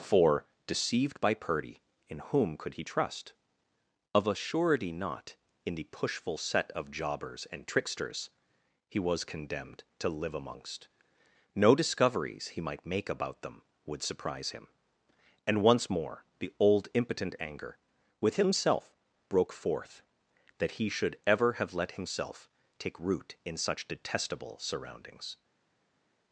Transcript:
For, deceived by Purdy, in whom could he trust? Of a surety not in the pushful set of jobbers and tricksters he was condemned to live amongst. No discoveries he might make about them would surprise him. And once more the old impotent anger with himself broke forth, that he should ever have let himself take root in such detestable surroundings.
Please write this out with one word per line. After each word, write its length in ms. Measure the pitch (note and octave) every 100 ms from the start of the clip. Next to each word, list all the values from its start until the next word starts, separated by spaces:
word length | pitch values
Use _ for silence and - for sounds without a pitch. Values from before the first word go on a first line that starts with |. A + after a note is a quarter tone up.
For, 440 | - G2 D#2+ D2 - _
deceived 560 | - - - A#2+ C#3+ -
by 140 | G#2
Purdy, 480 | A2 - D#2 - - _ _ _
in 100 | D2+
whom 380 | - C#3+ G2 D2+
could 160 | -
he 100 | -
trust? 500 | D#2 - - - - _ _ _ _ _ _ _ _
Of 120 | G#2 G#2
a 80 |
surety 560 | G2 - D#3+ E3+ C3+ F#2
not 440 | E2 F#2+ C2 - - _ _
in 120 | -
the 120 | E2 D2+
pushful 520 | - - - - D#2
set 320 | - G2 -
of 200 | F2 C#2+
jobbers 540 | C#2 D2+ C#2+ C2 B1 -
and 160 | D#2 -
tricksters 640 | C3+ - - B1+ - - _ _ _ _ _ _
he 100 | A2
was 240 | F2 E2+
condemned 600 | - D#2+ D2 D2 B1+ B1 - _
to 100 | F#2
live 240 | D#2 E2
amongst. 540 | D2 C2+ A#1+ - - - _ _ _ _ _ _
No 200 | - G#2
discoveries 760 | C#3 - - B2+ A2+ C2+ G#1 -
he 120 | -
might 240 | D#2 D2
make 240 | E2 F#2+ -
about 320 | C2+ C2+ C2+
them 200 | C#2 A1+ _ _
would 180 | - D2
surprise 480 | - - - C2+ C2+
him. 160 | - - _ _ _ _ _ _ _
And 160 | - G#2+
once 280 | G#2 A#2+ -
more 360 | F2+ C#2+ - _ _
the 120 | F2+ _
old 280 | G#2 G#2 -
impotent 420 | A#2+ A#2+ - F#2 -
anger 380 | D#2 D2 A#1+ - _ _ _ _
with 160 | G#3
himself 600 | - F#3+ - E3 A#2+ - _ _ _ _
broke 240 | F#2+ F2+
forth, 480 | - F#2 C#2 - - _ _ _ _ _ _
that 240 | E2+ -
he 80 | G#2+
should 280 | - F#2+ - -
ever 260 | G#2 A#2+
have 220 | A2+ F#2
let 180 | F2+ F2
himself 560 | - F2+ - D2+ - - _ _ _
take 200 | F#2 -
root 360 | F2 F#2 - -
in 100 | F2
such 320 | E2 - D2+ -
detestable 680 | D#2+ - G#2 - - B1 G#1+
surroundings. 800 | - D2 B1 A#1 - - - - _ _ _ _ _ _ _ _ _